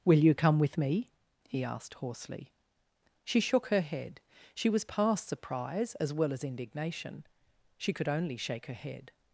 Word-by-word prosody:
"Will 165 Hz, -4 st, +9 dB
you 160 Hz, +1 st, +9 dB
come 155 Hz, +1 st, +5 dB
with 145 Hz, -2 st, +2 dB
me?" 160 Hz, -, +1 dB, 0.4 s
he -, -, -3 dB
asked -, -, -7 dB
hoarsely. -, -, -9 dB, 0.7 s
She 240 Hz, -, +3 dB
shook 255 Hz, +3 st, +3 dB
her 205 Hz, -2 st, +4 dB
head; 155 Hz, -, -8 dB, 0.3 s
she 230 Hz, -, +2 dB
was 220 Hz, -1 st, +2 dB
past 210 Hz, -2 st, +1 dB
surprise 150 Hz, -, -4 dB
as 150 Hz, -2 st, -2 dB
well 155 Hz, -1 st, +2 dB
as 135 Hz, 0 st, -6 dB
indignation; 140 Hz, +4 st, -6 dB, 0.5 s
she 200 Hz, -, -1 dB
could 160 Hz, -, -4 dB
only 145 Hz, -2 st, -1 dB
shake 115 Hz, +6 st, -5 dB
her 130 Hz, -, -7 dB
head. 110 Hz, -, -11 dB
155 Hz, 165 wpm, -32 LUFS, 140-205 Hz, 0.7 s, Will